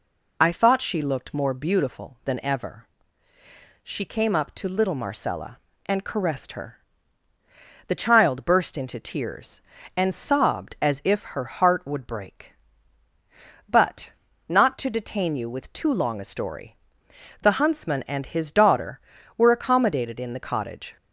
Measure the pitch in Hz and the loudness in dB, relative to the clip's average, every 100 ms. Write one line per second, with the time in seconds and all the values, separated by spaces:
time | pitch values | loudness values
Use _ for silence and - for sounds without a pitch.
0 | _ _ _ _ 165 - 233 254 - 165 | _ _ _ _ 0 4 4 4 0 -2
1 | 143 131 - 147 139 131 151 196 139 - | -2 -4 -4 -2 -2 -2 0 0 0 -6
2 | 98 127 - 123 139 135 85 113 _ _ | -18 -8 -6 -4 -2 -4 -6 -14 _ _
3 | _ _ _ _ - - - _ - - | _ _ _ _ -20 -20 -20 _ -10 -6
4 | 196 - 220 175 147 - 185 190 208 139 | -4 -2 0 0 -2 -6 -4 0 0 0
5 | 107 - 117 87 76 117 _ _ - 196 | -4 -4 -4 -4 -8 -14 _ _ -6 -4
6 | - 214 180 143 - - - - _ _ | -4 -2 -2 -2 -6 -8 -12 -16 _ _
7 | _ _ _ _ _ - - - - 175 | _ _ _ _ _ -20 -20 -20 -8 -2
8 | - 208 170 127 147 180 - - 131 117 | 4 6 6 2 2 2 2 -4 -6 -6
9 | - 151 113 - - - _ - - - | -6 -4 -4 -6 -8 -10 _ -20 -8 0
10 | 190 185 - 285 202 104 92 - 147 139 | 0 2 2 4 2 0 -8 -2 -2 0
11 | 185 202 - - 123 - 180 180 - 143 | 0 0 -2 -8 -8 2 2 2 -4 -8
12 | 120 113 98 _ - _ _ _ _ _ | -6 -10 -10 _ -20 _ _ _ _ _
13 | _ _ _ - - - _ 240 175 - | _ _ _ -20 -20 -20 _ 4 4 -2
14 | - _ _ _ - 180 254 - 262 226 | -10 _ _ _ 0 4 4 2 -4 -4
15 | 208 214 175 143 117 127 - - 311 226 | -4 -4 -2 -2 -4 -8 -8 -2 0 0
16 | 127 110 98 - 98 67 73 _ _ _ | 0 -2 -6 -4 -6 -8 -14 _ _ _
17 | _ - - - 208 196 302 311 - 135 | _ -20 -20 0 0 2 0 0 -2 -4
18 | - 139 139 170 156 - 214 123 87 120 | -2 -6 -4 -4 0 4 6 4 -2 -14
19 | _ - - - 233 233 - 254 233 147 | _ -20 -20 2 4 4 2 2 2 0
20 | 117 117 123 120 - 113 98 87 - - | -4 -6 -8 -8 -4 -4 -4 -12 -16 -18
21 | _ | _